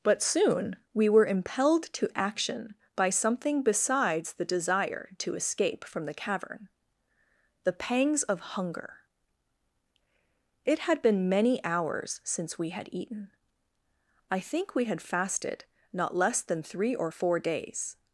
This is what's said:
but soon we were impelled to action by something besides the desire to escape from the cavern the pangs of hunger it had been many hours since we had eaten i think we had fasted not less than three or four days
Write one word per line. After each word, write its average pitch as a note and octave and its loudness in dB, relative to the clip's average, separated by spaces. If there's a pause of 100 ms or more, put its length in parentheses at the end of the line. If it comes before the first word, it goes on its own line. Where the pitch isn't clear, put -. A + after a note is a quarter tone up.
but G#3 2
soon C#4 2 (160)
we G#3+ 4
were G#3+ 8
impelled C4+ 2 (100)
to - -2
action - -4 (200)
by F#3 2
something B3 0
besides G#3 2
the F3 -4
desire F3+ 0 (100)
to - -4
escape - -2
from E3 -6
the D3 -6
cavern - -6 (920)
the F3+ 0
pangs C4+ 0
of F#3 -2
hunger - -8 (1700)
it D4+ 2
had E4 0
been F#3+ 4
many G#3+ 4
hours - -2
since - -6
we E3 -2
had - -8
eaten G#3 -8 (960)
i F#3+ 0
think D#4+ -4
we B3 4
had F#3 -2
fasted - -4 (280)
not F3+ -2
less F#3 2
than - -4
three A3 -2
or E3 -2
four F3 0
days - -6 (160)